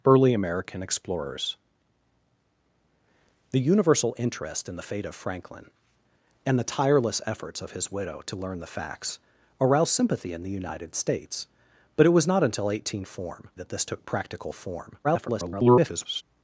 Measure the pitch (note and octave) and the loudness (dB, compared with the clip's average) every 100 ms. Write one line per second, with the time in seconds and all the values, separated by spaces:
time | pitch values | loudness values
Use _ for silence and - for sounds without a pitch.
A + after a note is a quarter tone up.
0 | C3+ C3 C3 A#2 F2+ F2 - F#2+ F#2 - | 8 8 8 4 0 -4 -6 -10 -6 -6
1 | - F2 C#2+ C2 - - _ _ _ _ | -4 -6 -6 -6 -8 -8 _ _ _ _
2 | _ _ _ _ _ _ _ _ _ _ | _ _ _ _ _ _ _ _ _ _
3 | _ _ _ _ _ C3+ C3 G3+ E3 C#3+ | _ _ _ _ _ 0 2 4 4 4
4 | A#2 - A#2+ - D#2 D#2 - E2+ - G2+ | 2 -2 -6 -4 -10 -8 -8 -12 -8 -8
5 | F2+ - G2+ F#2 - - - _ _ _ | -8 -8 -8 -8 -12 -18 -20 _ _ _
6 | _ _ _ _ B2+ B2+ A#2 - C#3 C#3+ | _ _ _ _ 0 0 0 0 4 4
7 | A2+ - - G2+ D#2 - F#2 F#2 - G2 | 2 -2 -6 -6 -8 -12 -10 -6 -6 -4
8 | F#2 D2 - G2 F#2 F2+ E2+ - D#2 - | -6 -8 -10 -8 -6 -8 -8 -8 -8 -8
9 | - - _ _ _ _ C3 C#3+ E3 - | -10 -12 _ _ _ _ 4 4 2 2
10 | A#3+ C3+ F#2 E2+ F2+ G2 F2 D#2 E2 - | 0 0 -4 -8 -6 -6 -6 -8 -8 -6
11 | - A#2 - - - _ _ _ _ - | -2 -4 -4 -12 -12 _ _ _ _ 4
12 | D#3 E3+ D#3 F#3+ C#3 - G#2 G#2+ - G#2 | 6 6 4 2 2 0 -2 -4 -4 -8
13 | F#2+ - F2 - - - F2+ - - - | -8 -10 -10 -10 -18 -16 -10 -8 -6 -8
14 | - A2 - G2 D#2+ - G2 E2+ - - | -4 -6 -4 -10 -10 -10 -10 -10 -12 -4
15 | C#3+ E3 - A2+ E2+ G2 A#2+ B2 D#3 E2+ | 0 0 0 -4 -4 2 8 8 6 -2
16 | - - _ _ | -8 -10 _ _